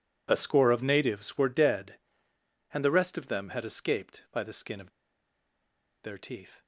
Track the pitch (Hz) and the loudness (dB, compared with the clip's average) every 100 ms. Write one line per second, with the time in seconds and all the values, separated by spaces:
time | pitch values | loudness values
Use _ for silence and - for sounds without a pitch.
0 | _ _ - 107 - 143 127 120 135 143 | _ _ 0 0 4 6 6 4 2 2
1 | 135 104 - - 135 127 147 101 95 - | 2 -2 -6 -2 0 4 2 2 -8 -20
2 | _ _ _ _ _ _ _ 147 143 170 | _ _ _ _ _ _ _ -2 2 2
3 | 180 - 131 101 98 127 110 - - 117 | 0 -8 -6 -6 -4 -8 -6 -6 -2 -2
4 | - - _ 120 107 104 - 104 90 _ | -4 -20 _ -8 -6 -10 -10 -12 -14 _
5 | _ _ _ _ _ _ _ _ _ _ | _ _ _ _ _ _ _ _ _ _
6 | 107 101 - 117 95 - | -12 -12 -12 -12 -14 -20